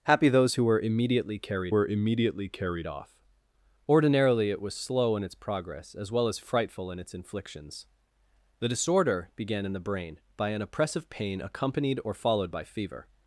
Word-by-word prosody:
Happy 150 -1 +7
those 130 -2 +6
who 125 - +3
were 115 -2 +5
immediately 110 -1 +1
carried 95 -1 -3
were 105 +1 +4
immediately 105 -1 0
carried 90 -3 -5
off! - - -10 0.8
Ordinarily 135 -7 +6
it - - -4
was 100 -1 -6
slow 125 -4 +1
in 100 - -3
its 95 - -8
progress - - -8
as 105 0 -9
well 120 0 +2
as 105 -5 -2
frightful 100 -6 -2
in 90 - -9
its 90 - -13
inflictions. 90 -5 -11 0.7
The 120 - 0
disorder 125 - +2
began 110 -2 -3
in 95 - -4
the 95 - -5
brain, 90 -4 -6 0.2
by 105 0 -1
an 105 0 -3
oppressive 155 - -2
pain 100 -2 -5
accompanied 135 +6 -2
or 105 -2 -4
followed 100 -5 0
by 80 -2 -7
fever. 100 -5 -9
105 Hz, 175 wpm, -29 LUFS, 95-125 Hz, 0.8 s, Happy